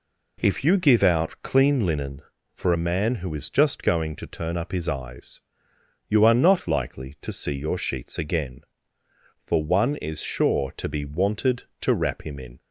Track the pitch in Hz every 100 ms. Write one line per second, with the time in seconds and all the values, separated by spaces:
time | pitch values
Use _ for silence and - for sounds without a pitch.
0 | _ _ _ - 101 - 147 190 151 117
1 | 95 82 82 - - 135 139 143 95 76
2 | 69 69 - _ _ - 92 85 85 90
3 | 110 120 90 76 - - 147 - - 85
4 | 80 76 - - 82 85 82 92 82 69
5 | 62 64 - - _ _ _ _ _ _
6 | _ 104 110 117 160 190 - 73 60 -
7 | 65 - - - - 71 73 85 - 64
8 | - - 78 82 67 65 _ _ _ _
9 | _ _ _ _ _ 82 76 92 123 147
10 | 78 82 - - 147 80 69 - 82 73
11 | 71 78 98 107 131 127 - _ - 107
12 | 76 - 78 69 62 62 _